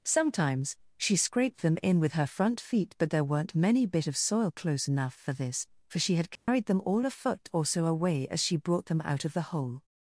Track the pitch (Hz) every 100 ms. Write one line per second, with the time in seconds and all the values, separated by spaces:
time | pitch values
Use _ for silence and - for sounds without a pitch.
0 | - 320 311 220 147 131 143 - - _
1 | - 190 - 247 262 - 165 160 - 180
2 | 156 160 143 - 202 233 - 233 175 -
3 | 160 160 143 147 - 160 185 247 226 170
4 | 151 139 - 214 208 - 170 139 - 139
5 | 131 - - 131 127 127 - - _ 170
6 | - 170 170 - - 254 214 190 - 208
7 | 262 - 262 - - 170 151 175 165 160
8 | 180 147 131 175 - 170 - 175 - 160
9 | - 143 160 175 156 165 127 127 _ _